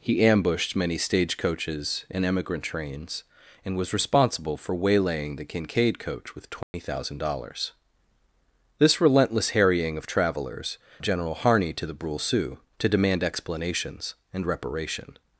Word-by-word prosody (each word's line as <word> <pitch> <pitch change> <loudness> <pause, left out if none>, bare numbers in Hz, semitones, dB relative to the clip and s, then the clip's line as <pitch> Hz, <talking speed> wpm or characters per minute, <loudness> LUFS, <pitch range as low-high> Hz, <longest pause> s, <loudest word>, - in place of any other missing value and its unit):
He 115 -2 +3
ambushed 100 -6 +4
many 85 -3 0
stagecoaches 80 -4 -1
and 95 0 -1
emigrant 90 -1 -1
trains, 75 0 -6 0.4
and 95 0 -4
was 95 +1 -3
responsible 95 - +3
for - - -5
waylaying 90 -6 +1
the - - -10
Kincaid 110 +8 0
coach - - -8
with - - -16
twenty - - -10
thousand 70 - -6
dollars. 75 -3 -4 1.1
This 155 +1 +7
relentless 135 -8 +5
harrying 90 -7 +4
of - - -9
travelers - - -2 0.2
General 85 -4 -1
Harney 95 -5 +3
to 85 - -5
the 80 - -8
Brule 75 0 -6
Sioux - - -1 0.2
to 110 - +1
demand 95 -3 +3
explanations 85 0 -4 0.2
and 95 -1 -5
reparation. 80 -2 -4
90 Hz, 135 wpm, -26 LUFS, 80-100 Hz, 1.1 s, This